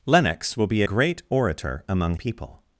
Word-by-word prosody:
Lennox - - +3
will 105 - +2
be 110 -1 +2
great 125 - +1
orator 120 - -1
among 85 -3 0
people." 115 +7 -8
105 Hz, 150 wpm, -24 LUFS, 90-120 Hz, -, Lennox